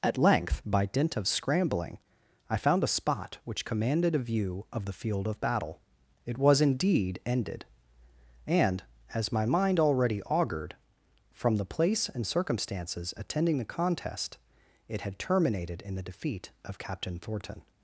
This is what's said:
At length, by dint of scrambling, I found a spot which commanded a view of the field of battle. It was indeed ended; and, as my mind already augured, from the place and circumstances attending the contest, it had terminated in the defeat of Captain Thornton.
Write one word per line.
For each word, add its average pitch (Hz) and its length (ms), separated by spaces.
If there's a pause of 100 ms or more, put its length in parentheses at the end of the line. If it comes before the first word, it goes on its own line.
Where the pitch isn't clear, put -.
At - 140
length, 127 480
by 98 220
dint 147 280
of 101 120
scrambling, 135 720 (500)
I 110 80
found 156 260
a - 120
spot - 500
which - 200
commanded 147 500
a 143 40
view 107 540
of 104 120
the 98 80
field 101 340
of 107 140
battle. 101 400 (440)
It 120 120
was 139 240
indeed 131 640
ended; 120 400 (840)
and, 123 360 (300)
as 110 180
my 110 120
mind 180 340
already 127 440
augured, 113 540 (580)
from 113 220
the 98 100
place 196 420
and 117 180
circumstances 95 920
attending 156 400
the 117 80
contest, - 720 (500)
it 107 140
had 101 180
terminated 101 640
in 98 140
the 92 120
defeat 98 440 (120)
of - 140
Captain 90 420
Thornton. - 420 (220)